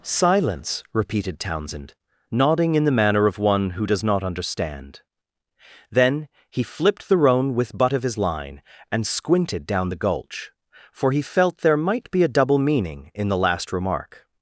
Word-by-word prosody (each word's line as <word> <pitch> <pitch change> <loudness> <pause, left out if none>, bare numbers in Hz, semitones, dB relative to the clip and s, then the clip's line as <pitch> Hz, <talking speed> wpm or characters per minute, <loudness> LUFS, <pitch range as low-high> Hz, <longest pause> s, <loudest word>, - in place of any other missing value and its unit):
"Silence," 175 - +1
repeated 100 -6 -3
Townsend, 75 -6 -7 0.4
nodding 160 +7 +3
in 150 0 +3
the 150 - +3
manner 105 -3 +4
of 100 - -2
one 100 -2 +1
who 105 +4 -4
does 105 -1 0
not 100 -3 +1
understand. 80 -6 -6 0.9
Then 130 +4 +3 0.2
he 125 - -2
flipped 195 - -1
the 190 - +6
roan 130 -3 +4
with 120 -2 -3
butt 130 +1 +3
of 135 -2 -1
his 120 -4 -3
line 75 -7 -4 0.3
and 110 0 -1
squinted 170 - 0
down 95 -1 -1
the 90 - -5
gulch, - - -4 0.4
for 135 - 0
he 145 +2 +1
felt 180 +3 +1
there 155 -2 +4
might 195 +10 -2
be 185 -1 +3
a 170 - +5
double 140 -1 +3
meaning 95 - -1
in 105 -1 -3
the 100 -2 0
last 90 -1 0
remark. 95 0 -5
110 Hz, 170 wpm, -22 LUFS, 95-145 Hz, 0.9 s, the